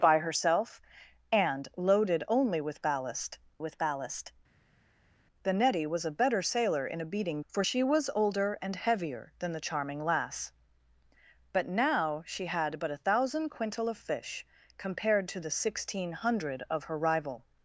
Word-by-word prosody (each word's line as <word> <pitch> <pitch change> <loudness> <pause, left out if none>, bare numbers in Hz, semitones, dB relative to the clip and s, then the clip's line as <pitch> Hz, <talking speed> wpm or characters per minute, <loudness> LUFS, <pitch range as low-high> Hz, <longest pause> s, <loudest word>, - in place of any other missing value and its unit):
By 160 -2 +9
herself 165 +6 +1 0.5
and 140 -11 +3
loaded 180 -3 +4
only 230 -7 +3
with 150 0 -6
ballast 140 -4 -2 0.2
with 160 +1 -8
ballast, 145 -4 -3 1.1
the 190 - +2
Nettie 195 -6 +3
was 165 +1 -2
a 155 +4 -2
better 230 -7 +4
sailor 190 - +2
in 165 - -5
a - - -4
beating 170 -5 -3
for 200 -1 -1
she 255 +7 +2
was 295 +2 +3
older 205 -1 +1
and 190 0 -4
heavier 185 - -1
than 175 -1 -3
the 160 -2 -6
Charming 145 -1 -3
Lass. 160 - 0 1.0
But - - +2
now 170 - +2
she 190 - -5
had 160 -3 -1
but 165 -2 -3
a 145 0 -7
thousand 260 - +2
quintal 230 -5 -3
of 230 - -3
fish - - -5 0.3
compared 195 +1 +1
to 185 - -5
the 160 -2 -7
sixteen 190 0 -1
hundred 165 - -1
of 160 - -2
her 160 -2 -4
rival. 155 -6 0
175 Hz, 155 wpm, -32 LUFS, 155-215 Hz, 1.1 s, By